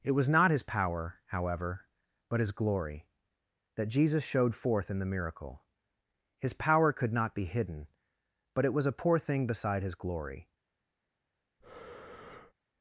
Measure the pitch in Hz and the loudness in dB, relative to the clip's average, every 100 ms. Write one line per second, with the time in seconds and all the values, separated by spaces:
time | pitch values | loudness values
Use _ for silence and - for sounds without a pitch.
0 | 131 139 131 160 180 143 - 110 92 85 | 0 2 4 6 6 2 0 0 0 0
1 | 82 - _ 92 87 87 87 90 _ _ | -6 -10 _ -2 -2 -2 -4 -6 _ _
2 | _ _ _ 117 107 - 107 98 78 76 | _ _ _ 0 0 0 0 0 -2 -8
3 | - _ _ _ _ _ _ - 107 123 | -14 _ _ _ _ _ _ -6 -2 2
4 | 156 151 - 135 123 110 127 107 - 98 | 4 2 0 2 2 2 0 0 0 -2
5 | 95 95 85 - 69 67 _ _ _ _ | -2 -2 -2 -6 -14 -14 _ _ _ _
6 | _ _ _ _ 131 - 156 160 156 - | _ _ _ _ -6 -2 2 6 4 2
7 | 117 117 113 - 87 113 92 78 73 _ | 0 0 -2 -2 -2 -2 -2 -6 -12 _
8 | _ _ _ _ _ - 135 131 139 - | _ _ _ _ _ 0 2 2 0 0
9 | 170 165 - 139 123 113 107 101 95 87 | 2 2 2 -2 0 0 0 0 -2 -4
10 | 90 87 71 71 - _ _ _ _ _ | -4 -4 -6 -10 -16 _ _ _ _ _
11 | _ _ _ _ _ _ - - - - | _ _ _ _ _ _ -20 -20 -18 -18
12 | - - - - - _ _ _ | -18 -18 -18 -20 -20 _ _ _